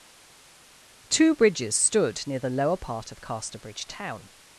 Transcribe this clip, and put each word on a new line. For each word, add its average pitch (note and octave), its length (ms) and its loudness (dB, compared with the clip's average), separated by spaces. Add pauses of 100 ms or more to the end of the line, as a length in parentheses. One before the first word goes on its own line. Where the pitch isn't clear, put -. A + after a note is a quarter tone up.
(1080)
Two D#4+ 260 6
bridges D3+ 400 2
stood - 500 2
near C#3 140 -4
the C3 100 -2
lower C#3 280 0
part A2+ 340 -8
of - 100 -18
Casterbridge A2 640 -10
town. A2 460 -12 (280)